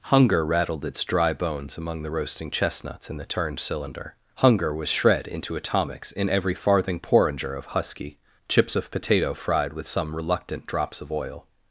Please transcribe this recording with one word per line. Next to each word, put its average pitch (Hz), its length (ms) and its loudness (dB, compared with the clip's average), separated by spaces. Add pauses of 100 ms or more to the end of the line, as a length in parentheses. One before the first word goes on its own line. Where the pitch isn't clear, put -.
Hunger 101 400 6
rattled 82 380 0
its 73 200 -4
dry 82 300 2
bones 73 440 -4
among 82 240 -6
the 78 100 -6
roasting 78 400 -4
chestnuts - 580 -2
in 80 80 -6
the 76 80 -8
turned 78 340 -4
cylinder; - 560 -4 (200)
Hunger 92 380 4
was 78 160 -4
shred - 380 2
into 82 280 -6
atomics - 560 -2
in 101 180 -2
every 92 260 0
farthing 95 440 2
porringer 76 540 2
of 67 140 -8
husky - 500 -4 (320)
chips - 260 6
of 98 160 -2
potato, 90 420 0
fried 76 400 -2
with 76 140 -4
some 78 280 -2
reluctant 80 500 -4
drops 78 340 -4
of 73 120 -8
oil. 71 340 -6 (240)